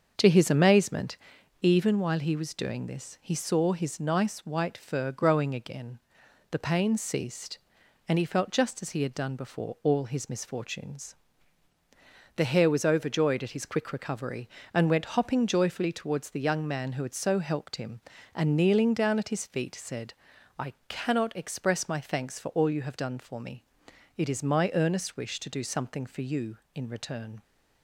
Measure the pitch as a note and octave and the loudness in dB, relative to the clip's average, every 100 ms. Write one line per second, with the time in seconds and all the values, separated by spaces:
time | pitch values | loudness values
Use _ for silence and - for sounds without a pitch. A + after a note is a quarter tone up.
0 | _ - G3+ F3 D#3+ C#3+ F#3 G3+ - - | _ 6 8 8 6 6 8 6 4 -4
1 | - - - - _ _ F3+ F3+ G#3 G3+ | -6 -10 -20 -20 _ _ 4 6 4 2
2 | F3 D#3+ D3+ D3+ D#3 - - B2 - C3 | 0 0 0 -2 -4 -6 -6 -4 -8 -10
3 | - - - D#3+ - E3 E3+ F3 E3+ - | -14 -18 -6 -6 0 2 2 0 -4 -4
4 | D3+ E3+ G#3+ - - D#3 E3+ - - C#3+ | 0 0 0 -4 -8 -4 -4 -6 -6 -4
5 | C3 C3 E3 D#3 C#3+ B2+ - B2+ A#2+ B2 | -4 2 4 4 0 -4 -8 -12 -12 -14
6 | _ _ _ _ _ D3+ D3 E3+ G#3 A3 | _ _ _ _ _ -6 0 2 2 0
7 | - C3+ B2 - - - _ _ _ _ | -2 -4 -6 -12 -14 -16 _ _ _ _
8 | - E3+ E3+ F#3 - - B3+ - F3 D#3+ | 0 0 2 0 0 0 0 -2 -8 -2
9 | C#3 C3 C3+ C3 C3 - A2+ - D3+ C#3+ | -2 -2 -6 -6 -10 -8 -8 0 2 2
10 | B2+ C#3 - B2 - B2 A2 - - C#3+ | 0 -6 -6 -10 -8 -10 -8 -10 -10 -12
11 | - - _ _ _ _ _ _ _ _ | -16 -20 _ _ _ _ _ _ _ _
12 | - - - - C3+ E3+ E3 D3 D#3+ D#3 | -20 -20 -12 -2 4 6 6 6 4 2
13 | C#3+ C#3 D#3 C3 B2+ D3 - D#3+ - C#3 | 0 2 2 2 -4 -10 -4 -4 -4 -8
14 | - C3 B2+ A#2+ A#2+ - - F3 E3 D#3+ | -6 -6 -6 -8 -12 -18 -2 2 4 4
15 | - - A#3+ B3+ A3+ F3+ F3+ - E3+ - | 2 -2 2 0 2 2 2 0 -4 -4
16 | D3+ D3 - C#3+ C#3+ D#3 D3+ C3+ C3 C3 | -4 -4 -4 -4 0 0 -2 -4 -4 -4
17 | C3 - G3 G3 D#3 D3+ - - A2+ A#2 | -6 -2 0 0 0 -4 -4 -10 -10 -12
18 | - - - - D#3 D3+ F3+ G#3 A3+ A3+ | -18 -20 -12 -2 2 4 6 6 4 2
19 | G#3+ G#3+ G#3 G3+ - C3 B2+ - - A#2+ | 0 0 -2 -6 -4 -6 -6 -10 -10 -10
20 | A2+ - _ - _ - C3 - _ - | -10 -18 _ -20 _ -10 -10 -10 _ -6
21 | - A#3 A3+ F#3 - - F#3+ F3+ - D#3 | 0 0 0 -6 -10 -2 0 0 0 -4
22 | - C#3 B2+ - - E3 D#3 D3+ C#3 - | -2 -4 -4 -8 -4 2 2 0 -6 -6
23 | C3 B2+ - A#2+ B2 B2+ _ _ - - | -6 -6 -10 -12 -10 -14 _ _ -20 -20
24 | _ - C#3+ B2+ C#3+ D3 F3 F3 D#3+ F#3 | _ -4 -2 0 2 2 2 2 2 0
25 | - - A#2+ - C#3+ C#3 B2 D3+ B2+ C#3+ | -4 -10 -8 -8 -8 -8 -4 -4 -4 -6
26 | B2+ - C3 D3 A2+ A2 _ - A#2+ A#2 | -8 -8 -4 -4 -4 -10 _ -10 -8 -8
27 | - B2 A2 A2 _ _ _ _ | -8 -8 -10 -14 _ _ _ _